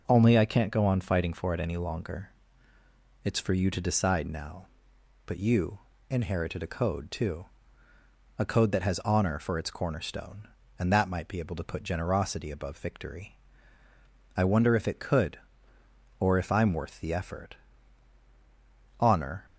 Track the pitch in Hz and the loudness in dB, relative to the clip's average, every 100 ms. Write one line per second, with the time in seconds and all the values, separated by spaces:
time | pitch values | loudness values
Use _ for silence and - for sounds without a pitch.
0 | - 123 117 117 110 127 113 110 104 95 | 6 8 8 8 4 2 2 2 4 2
1 | - 92 85 85 92 85 85 87 85 82 | 2 2 2 -2 -4 -2 -2 -4 -4 -6
2 | 87 85 98 _ _ _ _ - _ _ | -8 -10 -10 _ _ _ _ -20 _ _
3 | _ _ 104 - - 92 92 92 90 - | _ _ -6 -4 0 2 2 0 -2 0
4 | 95 87 78 78 73 87 - _ _ _ | 0 0 -2 -8 -10 -14 -20 _ _ _
5 | _ _ - 87 104 117 80 98 _ _ | _ _ -10 -4 2 2 0 -6 _ _
6 | _ 131 98 92 80 82 85 - 117 73 | _ -4 -2 -2 -2 -4 -8 -2 -2 -2
7 | 78 - 110 82 - _ _ _ _ - | -10 -4 -4 -4 -12 _ _ _ _ -20
8 | _ _ _ - 104 117 110 95 95 90 | _ _ _ -6 0 2 2 2 -2 -2
9 | 110 107 95 73 - 82 - - 87 78 | 2 2 2 -2 -4 -4 -4 -6 -6 -6
10 | - - 76 101 - _ _ - 90 104 | -8 -10 -12 -18 -20 _ _ -4 2 2
11 | 95 90 78 90 82 85 82 76 - 82 | 2 -4 -6 -8 -8 -8 -8 -8 -4 -4
12 | 85 95 95 82 78 71 71 71 - - | 0 0 0 -6 -8 -8 -10 -8 -10 -8
13 | 73 80 104 - _ - - - - _ | -14 -12 -16 -20 _ -20 -20 -20 -20 _
14 | _ _ _ - 92 110 117 113 104 - | _ _ _ 0 2 4 4 4 0 -6
15 | - 135 85 - _ _ _ _ _ _ | 0 2 2 -4 _ _ _ _ _ _
16 | _ _ 95 92 - 101 110 80 69 - | _ _ 2 2 2 2 2 0 -6 -10
17 | 80 85 - - - - _ _ _ _ | -4 -4 -6 -14 -16 -20 _ _ _ _
18 | _ _ _ _ _ _ _ _ _ - | _ _ _ _ _ _ _ _ _ 0
19 | 120 92 67 92 - | 4 4 0 -10 -14